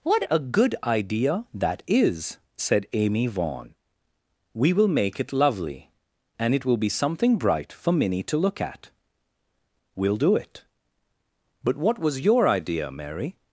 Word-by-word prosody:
"What 420 Hz, +8 st, +2 dB
a 160 Hz, -, +4 dB
good 200 Hz, -, +2 dB
idea 120 Hz, -, 0 dB
that -, -, -2 dB
is!" 180 Hz, -, +1 dB, 0.2 s
said 105 Hz, -1 st, +1 dB
Amy 105 Hz, +2 st, +1 dB
Vaughn. 85 Hz, -, -5 dB, 0.8 s
"We 140 Hz, +10 st, +3 dB
will 210 Hz, +3 st, +4 dB
make 100 Hz, -, 0 dB
it -, -, -4 dB
lovely, 105 Hz, -, 0 dB, 0.5 s
and 115 Hz, +2 st, +1 dB
it 135 Hz, -1 st, 0 dB
will 125 Hz, -2 st, +2 dB
be 105 Hz, 0 st, 0 dB
something 165 Hz, -, +2 dB
bright -, -, -1 dB
for 170 Hz, -, -1 dB
Minnie 95 Hz, -, +1 dB
to 150 Hz, -, -1 dB
look 195 Hz, +4 st, 0 dB
at. -, -, -8 dB, 1.1 s
We'll 100 Hz, +2 st, 0 dB
do -, -, +4 dB
it. -, -, -7 dB, 1.0 s
But 125 Hz, +3 st, 0 dB
what 220 Hz, +11 st, +1 dB
was 150 Hz, -6 st, -1 dB
your 220 Hz, -, +4 dB
idea, 80 Hz, -5 st, 0 dB
Mary?" 75 Hz, -, -8 dB
125 Hz, 150 wpm, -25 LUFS, -, 1.1 s, a